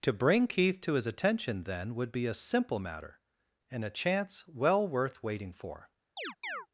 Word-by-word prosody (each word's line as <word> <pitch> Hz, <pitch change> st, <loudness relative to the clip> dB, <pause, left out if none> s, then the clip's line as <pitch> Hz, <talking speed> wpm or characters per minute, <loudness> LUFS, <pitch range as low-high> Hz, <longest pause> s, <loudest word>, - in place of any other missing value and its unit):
To 135 Hz, -, +3 dB
bring 175 Hz, -, +5 dB
Keith 185 Hz, -3 st, +3 dB
to 165 Hz, -, -1 dB
his 130 Hz, -4 st, +1 dB
attention 120 Hz, -, 0 dB
then 95 Hz, +5 st, -6 dB
would 120 Hz, 0 st, -4 dB
be 125 Hz, 0 st, -2 dB
a 115 Hz, -, -1 dB
simple 240 Hz, -, +1 dB
matter, 85 Hz, -5 st, -10 dB, 0.5 s
and 120 Hz, -4 st, -5 dB
a 105 Hz, -, -6 dB
chance 195 Hz, -, -1 dB
well 170 Hz, -, +3 dB
worth 130 Hz, -5 st, -2 dB
waiting 105 Hz, -5 st, -6 dB
for. -, -, -13 dB
125 Hz, 170 wpm, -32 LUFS, -, 0.5 s, bring